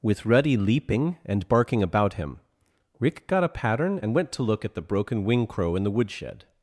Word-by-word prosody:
With 105 -2 -1
Ruddy 130 +4 +5
leaping 125 - 0
and 100 -2 -3
barking 120 -2 +3
about 100 +1 +1
him, 70 -4 -8 0.6
Rick 145 +7 -2
got 185 -1 +2
a 170 - +2
pattern 165 - -1
and 110 - -2
went 180 - +1
to 130 - -3
look 110 -2 -1
at - - -6
the - - -6
broken 100 +1 -2
wing 120 +1 +2
crow 85 -4 -2
in 95 - -1
the 100 - 0
woodshed. 105 -2 -4
110 Hz, 210 wpm, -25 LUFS, 100-135 Hz, 0.6 s, Ruddy